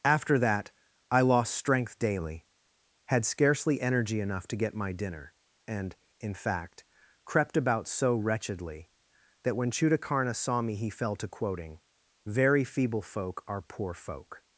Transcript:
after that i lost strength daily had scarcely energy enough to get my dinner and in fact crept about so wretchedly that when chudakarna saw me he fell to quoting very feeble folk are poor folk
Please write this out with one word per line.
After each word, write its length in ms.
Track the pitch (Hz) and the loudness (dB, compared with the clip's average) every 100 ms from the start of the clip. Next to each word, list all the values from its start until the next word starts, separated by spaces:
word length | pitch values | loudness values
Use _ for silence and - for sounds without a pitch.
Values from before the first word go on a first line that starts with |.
after 360 | 139 151 - 139 | 4 2 4 4
that 320 | 117 104 - _ _ _ _ | 4 2 -2 _ _ _ _
i 100 | 127 | 4
lost 320 | 127 123 113 | 6 4 2
strength 460 | - - 127 117 - | -4 0 0 0 -2
daily 480 | 113 98 80 82 _ _ _ _ _ _ | -2 0 -4 -8 _ _ _ _ _ _
had 180 | - 127 | 0 0
scarcely 560 | 113 - 143 147 160 139 | 0 2 2 4 0 0
energy 400 | 127 127 107 110 | 2 0 0 -2
enough 280 | 101 95 - | -2 -4 -4
to 80 | |
get 180 | 104 107 | -2 -2
my 200 | 107 98 | -2 -6
dinner 420 | 90 101 80 71 _ _ _ - | -4 -6 -6 -12 _ _ _ -8
and 280 | 107 95 - _ _ | -6 -6 -10 _ _
in 140 | 107 | -8
fact 500 | 95 113 92 85 - _ _ _ _ | -4 -4 -4 -6 -18 _ _ _ _
crept 320 | - 160 147 160 | 0 0 2 0
about 300 | 127 113 87 | 2 0 -2
so 280 | - 131 | 0 2
wretchedly 760 | 120 107 110 - 92 85 78 80 _ _ _ _ _ | 2 0 -2 -4 -6 -8 -10 -16 _ _ _ _ _
that 140 | 127 113 | -2 0
when 140 | 123 | -2
chudakarna 640 | - 156 156 - 139 127 | 2 2 2 2 0 0
saw 260 | 113 - 120 | -2 -2 0
me 140 | 113 | -2
he 140 | 104 110 | -4 -6
fell 260 | - 117 104 | -4 -4 -4
to 100 | 107 | -8
quoting 540 | - 107 90 82 78 _ _ _ _ | -4 -4 -4 -8 -14 _ _ _ _
very 380 | 107 107 135 143 | -4 2 4 4
feeble 380 | 127 - 127 110 | 2 0 0 0
folk 420 | - 107 92 - - | -4 -6 -6 -8 -8
are 140 | 101 | -10
poor 320 | - - 95 | -8 -6 -6
folk 500 | 85 - 71 - - _ | -6 -10 -12 -12 -20 _